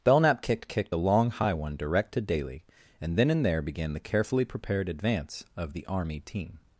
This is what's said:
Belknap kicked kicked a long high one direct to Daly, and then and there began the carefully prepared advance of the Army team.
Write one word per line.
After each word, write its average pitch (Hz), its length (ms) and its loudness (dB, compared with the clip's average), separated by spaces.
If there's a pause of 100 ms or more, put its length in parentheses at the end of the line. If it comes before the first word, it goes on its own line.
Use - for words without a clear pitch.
Belknap 143 380 6
kicked - 260 -2
kicked - 280 -2
a 85 40 0
long 98 320 4
high 107 240 0
one 76 240 -2
direct 78 380 0
to 123 80 0
Daly, 73 400 -2 (380)
and 85 160 -2
then 127 140 4
and 156 160 0
there 80 160 2
began 78 320 -4
the 76 60 -4
carefully 127 440 0
prepared 98 460 -4
advance 85 560 -4 (100)
of 80 160 -6
the 85 140 -10
Army 82 340 -4
team. 87 400 -10 (200)